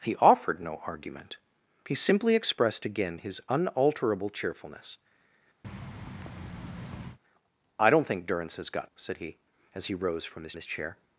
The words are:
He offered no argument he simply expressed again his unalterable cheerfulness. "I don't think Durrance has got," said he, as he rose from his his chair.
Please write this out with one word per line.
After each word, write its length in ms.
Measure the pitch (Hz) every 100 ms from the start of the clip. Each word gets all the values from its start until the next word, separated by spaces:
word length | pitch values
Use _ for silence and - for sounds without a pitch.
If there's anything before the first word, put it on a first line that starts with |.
He 120 | - 98
offered 420 | 147 240 - 82
no 220 | 85 78
argument 520 | - 80 73 69 - - _ _ _ _ -
he 80 |
simply 400 | 143 - 202 233
expressed 500 | 226 220 - 117 -
again 320 | 113 104 92 85
his 240 | 98 92 -
unalterable 800 | 135 180 131 143 151 120 98 101
cheerfulness. 680 | - 90 78 78 73 - - _ _ _ _ _ _ - - - - - - - - - - - - - - - - _ _ _ _ _ -
"I 100 | 110
don't 140 | 156
think 220 | 139 98 87
Durrance 320 | 87 82 -
has 120 | 82
got," 220 | 80 - -
said 220 | - 95
he, 180 | 80 - _ _ _
as 120 | 95 -
he 80 |
rose 300 | 92 92 82
from 180 | - -
his 120 | 80
his 120 | 82
chair. 320 | - - 78 - _